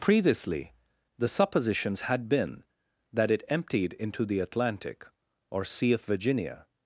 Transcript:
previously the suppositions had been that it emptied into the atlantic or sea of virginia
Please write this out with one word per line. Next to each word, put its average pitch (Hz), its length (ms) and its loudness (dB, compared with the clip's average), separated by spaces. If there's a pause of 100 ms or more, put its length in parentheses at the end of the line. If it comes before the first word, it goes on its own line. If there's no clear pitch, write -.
previously 151 720 2 (460)
the 120 80 2
suppositions 113 720 0
had 127 260 -2
been 110 360 -2 (500)
that 110 160 2
it 110 200 2
emptied 107 440 -2
into 110 320 -4
the 101 140 -2
atlantic 110 680 -4 (460)
or 95 120 -4
sea 120 300 2
of 113 80 0
virginia 98 640 -2 (200)